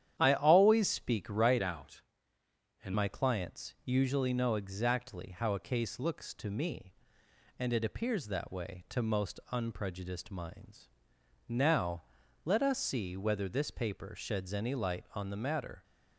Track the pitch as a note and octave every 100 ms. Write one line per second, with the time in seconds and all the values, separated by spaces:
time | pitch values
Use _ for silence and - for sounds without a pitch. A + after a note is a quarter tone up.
0 | _ - C3 C#3 D3+ F3+ G3+ A3+ G#3 -
1 | - A2 - G#2 A2+ B2+ F#2+ D#2+ C#2+ -
2 | _ _ _ _ _ _ _ _ G2+ G#2
3 | G2+ - C3 A2 F2+ - - - - B2+
4 | C3 C#3 B2+ B2 B2+ G#2+ G2 G2 A#2+ B2
5 | - F#2 F2 F2+ A#2 G2 - A#2+ A#2 -
6 | D3 - - - G#2 G#2 E3 - F#2+ -
7 | _ _ _ _ - - B2 A#2 G#2+ -
8 | B3 G#3+ G#2 F#2+ - F#2 E2+ F2+ - B2+
9 | A2+ G#2+ G2+ - - B2 A#2 - G2 F2
10 | F2+ F2+ - F#2 E2+ - - - - _
11 | _ _ _ _ - A#2+ C#3+ D3+ F2 E2+
12 | _ _ _ _ D3+ G#3+ C#4 C4 - B2+
13 | F#2 F#2 G#2 G2+ G2 A2+ D3+ - A2+ F#2+
14 | F#2+ F2 - G2+ F#2 G2+ A2+ C3+ F#2+ F2+
15 | - G#2 G2 G2+ B2+ D#3 - - _ _
16 | _